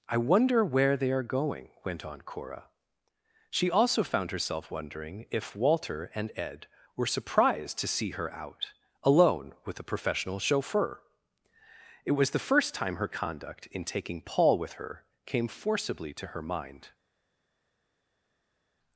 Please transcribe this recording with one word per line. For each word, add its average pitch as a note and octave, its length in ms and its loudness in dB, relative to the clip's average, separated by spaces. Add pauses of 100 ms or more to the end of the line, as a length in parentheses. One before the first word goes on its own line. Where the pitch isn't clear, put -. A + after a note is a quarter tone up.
"I A#2 100 0
wonder G#3+ 480 4
where C3+ 320 4
they C3 140 2
are C3 260 0
going?" A#2+ 360 -2 (100)
went F2 200 -4
on D2 180 -8
Cora. C2+ 480 -10 (800)
She - 180 2
also G#3+ 340 4
found F#2+ 280 0
herself E2+ 400 -4
wondering D#2 580 -8
if - 260 -4
Walter G2+ 600 0
and G#2+ 200 -4
Ed D2+ 300 -8 (300)
were B2 100 0
surprised A#2+ 760 2
to - 80 -4
see G2+ 240 -2
her E2 200 -6
out D#2 400 -10 (320)
alone C#3 500 6 (120)
with - 140 -6
a - 120 -8
professional F#2+ 480 -2
chauffeur. C#3 640 0 (1000)
It D#3+ 60 0
was C#3 200 4
the - 160 -2
first C#4 260 4
time F#2 220 -2
her G2 120 -2
conduct D#2+ 600 -6
in F#2 160 -6
taking F2 380 -6
Paul D3+ 360 4
with E2+ 160 -4
her - 320 -12 (200)
came A#2 240 0
forcibly F2 640 -4
to - 140 -10
her E2+ 140 -8
mind. D2+ 480 -8 (2000)